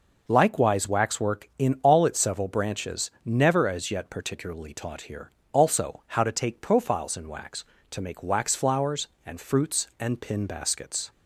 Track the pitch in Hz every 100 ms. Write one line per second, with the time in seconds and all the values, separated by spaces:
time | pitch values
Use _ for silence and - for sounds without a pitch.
0 | _ _ - 120 202 - 113 101 98 101
1 | 113 - 104 104 - - 131 131 139 160
2 | 165 - 110 95 95 110 104 98 95 90
3 | - _ - 120 147 175 113 90 - 95
4 | - - - - 90 82 76 76 85 71
5 | - 73 - _ _ 135 156 - 73 -
6 | _ - 113 - 120 - - 226 - 92
7 | 71 92 78 76 - - - _ _ -
8 | 90 85 90 101 - - 135 135 143 147
9 | - _ - 87 - 135 156 - - _
10 | 117 120 - 104 98 80 - - - -
11 | - _